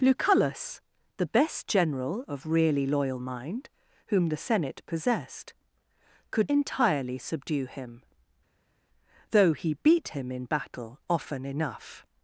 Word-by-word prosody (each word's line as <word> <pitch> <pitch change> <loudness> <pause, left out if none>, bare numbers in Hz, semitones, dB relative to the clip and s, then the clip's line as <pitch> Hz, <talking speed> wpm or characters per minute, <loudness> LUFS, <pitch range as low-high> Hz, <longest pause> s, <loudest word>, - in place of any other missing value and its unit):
Lucullus, 265 +10 +3 0.4
the - - 0
best 315 - +2
general 170 - +1
of 140 +2 -8
really 160 -4 +3
loyal 135 -2 0
mind 130 - -7 0.4
whom 185 -5 +3
the 155 - -2
Senate 170 - -1
possessed, 165 +9 -2 0.8
could 220 +5 +1
entirely 200 - +2
subdue 145 0 -3
him, 125 -2 -12 1.3
though 195 -7 +6
he 155 +2 -2
beat 320 - +4
him 130 -4 -6
in 125 0 -6
battle 125 -2 -5
often 145 -5 -2
enough. 145 +2 -6
150 Hz, 120 wpm, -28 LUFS, 130-200 Hz, 1.3 s, though